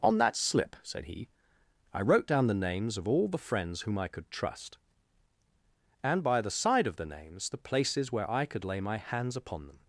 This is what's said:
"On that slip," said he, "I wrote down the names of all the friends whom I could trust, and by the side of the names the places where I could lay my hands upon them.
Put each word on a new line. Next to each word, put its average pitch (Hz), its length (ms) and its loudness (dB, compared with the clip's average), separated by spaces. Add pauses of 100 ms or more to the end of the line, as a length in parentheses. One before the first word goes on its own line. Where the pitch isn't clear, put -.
"On 113 140 6
that 117 180 4
slip," - 480 0
said - 220 -8
he, - 240 -10 (640)
"I - 80 -2
wrote 139 260 6
down 135 200 4
the 107 60 4
names 98 440 0
of 92 100 -4
all 165 200 4
the 185 100 -2
friends 87 440 -2
whom 104 160 -2
I 92 100 -2
could - 220 -10
trust, - 480 -6 (1300)
and 165 200 2
by 123 180 4
the 104 100 -2
side 240 360 2
of 87 100 -4
the 82 80 -4
names 78 440 -10
the - 100 -8
places 135 540 0
where 107 180 -2
I 131 160 0
could 101 180 -6
lay 95 160 -4
my 104 180 -2
hands 123 380 -4
upon 76 320 -10
them. 71 100 -20 (100)